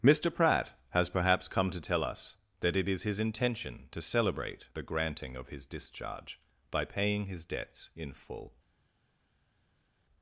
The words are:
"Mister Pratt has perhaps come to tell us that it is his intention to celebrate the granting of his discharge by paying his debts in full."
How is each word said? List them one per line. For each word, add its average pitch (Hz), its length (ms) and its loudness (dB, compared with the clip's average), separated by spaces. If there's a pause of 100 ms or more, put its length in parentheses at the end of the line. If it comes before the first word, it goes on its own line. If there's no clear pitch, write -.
"Mister 151 280 8
Pratt 123 420 4 (180)
has 87 200 2
perhaps 92 360 4
come 95 220 2
to 87 100 -4
tell 82 240 0
us - 340 -6 (240)
that 87 140 2
it 95 140 2
is 95 140 0
his 104 160 0
intention 107 720 -2
to 82 100 -6
celebrate 73 760 0
the 78 80 -6
granting 78 520 -4
of 64 140 -10
his 69 160 -10
discharge - 760 -8 (300)
by 76 160 0
paying 104 400 0
his 92 200 -8
debts - 500 -6
in 73 180 -8
full." - 400 -12 (1700)